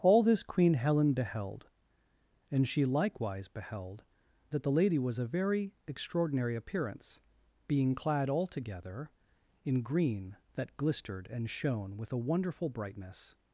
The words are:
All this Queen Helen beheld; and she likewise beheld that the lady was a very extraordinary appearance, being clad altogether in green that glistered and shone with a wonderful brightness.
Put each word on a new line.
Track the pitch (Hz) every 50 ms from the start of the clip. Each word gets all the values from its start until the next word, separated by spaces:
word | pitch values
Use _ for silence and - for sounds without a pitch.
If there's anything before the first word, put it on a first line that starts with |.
| -
All | 180 202 233 214
this | 226 226 -
Queen | - - - - 175 170 165
Helen | 123 117 151 151 147 151 147 135
beheld; | 127 123 - - 110 101 95 101 107 - _ _ _ _ _ _ _ _ _ _ _ _ _ _ _ _ _
and | 143 135 135
she | - - 151 139
likewise | 131 131 143 185 214 - - 117 101 98 98 95
beheld | - _ 110 101 - 113 101 92 92 98 110 - _ _ _ _ _ _ _ _ _
that | 156 143 -
the | 143
lady | 139 156 185 208 170
was | 139 127 127 117 117
a | 123
very | 117 135 180 190 196 208 208 202 196 _ _ _
extraordinary | - 135 - - - - 170 170 156 139 131 123 120 117
appearance, | 117 - - - 185 143 107 - - - - - - _ _ _ _ _ _ _ _ _
being | - 147 139 135 131 131
clad | 127 - 156 151 143 139 131
altogether | 139 165 185 180 - 147 120 110 98 87 87 92 92 120 151 - _ _ _ _ _ _ _ _ _ _ _
in | 147 131 127 117
green | 117 143 175 170 135 110 98 95 92 104 - _ _ _
that | - 127 - _
glistered | - 135 156 147 - - - 98 92 92 -
and | 113 120 113 113
shone | - - - 147 123 107 98 95 101
with | 104 113 - 135
a |
wonderful | 120 117 131 160 180 180 180 - - 175 147
brightness. | 120 117 104 101 101 98 95 92 98 - - - - _ _ _